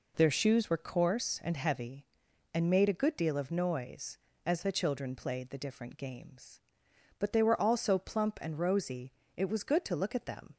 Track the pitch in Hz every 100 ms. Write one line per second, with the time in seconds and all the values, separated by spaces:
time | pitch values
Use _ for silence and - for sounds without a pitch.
0 | _ - 160 - 214 226 220 165 - 180
1 | 170 226 - - - 156 156 135 120 135
2 | _ _ _ _ _ 170 170 185 202 180
3 | 302 - 165 143 135 170 180 151 123 -
4 | - - _ _ - 175 196 - 160 135
5 | 135 131 143 127 127 135 143 - 123 -
6 | 135 120 123 131 - - _ _ _ _
7 | _ _ 208 220 220 226 208 233 - 190
8 | - 220 214 - 160 151 175 196 - 127
9 | 127 _ _ - 185 214 - 311 - 156
10 | 185 247 - 107 -